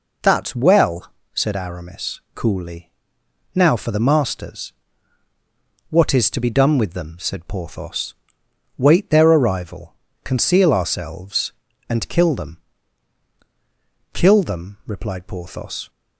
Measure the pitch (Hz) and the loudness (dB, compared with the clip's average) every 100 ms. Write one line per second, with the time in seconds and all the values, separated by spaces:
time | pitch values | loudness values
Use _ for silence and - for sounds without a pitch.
0 | _ _ 202 127 - 123 143 202 104 85 | _ _ 2 2 -2 2 4 6 4 -2
1 | - _ _ - 110 95 92 87 87 90 | -10 _ _ -6 -4 -4 -6 -8 -12 -12
2 | - - _ - 113 95 87 85 - _ | -12 -12 _ -2 0 0 -4 -10 -14 _
3 | _ _ _ _ _ 180 175 120 - 104 | _ _ _ _ _ 2 2 2 -2 0
4 | 123 151 135 - 87 - - _ _ _ | 2 2 0 -8 -12 -12 -16 _ _ _
5 | _ _ _ _ _ _ _ _ _ 160 | _ _ _ _ _ _ _ _ _ 0
6 | 147 131 - - 120 113 139 147 101 90 | 2 0 0 -2 -2 2 2 2 0 -4
7 | 78 82 - 92 - 98 82 - 78 - | -10 -10 -8 -8 -6 -6 -6 -10 -10 -10
8 | - _ _ _ _ _ _ - 131 180 | -12 _ _ _ _ _ _ 2 4 4
9 | - 156 160 160 117 92 87 85 85 _ | 4 4 6 6 2 -2 -6 -12 -16 _
10 | _ _ - 131 - 185 180 104 87 - | _ _ -4 -2 2 4 4 2 0 -6
11 | 78 85 95 - - _ _ _ - 117 | -8 -10 -8 -8 -8 _ _ _ -4 -4
12 | - - 175 113 82 85 _ _ _ _ | 0 2 2 0 -6 -12 _ _ _ _
13 | _ _ _ _ _ _ _ _ _ _ | _ _ _ _ _ _ _ _ _ _
14 | _ - 175 214 147 87 90 101 - 104 | _ 2 4 4 2 -6 -8 -14 -10 -6
15 | 107 92 - 90 85 90 90 - - _ | -6 -8 -8 -10 -8 -12 -10 -12 -12 _
16 | _ | _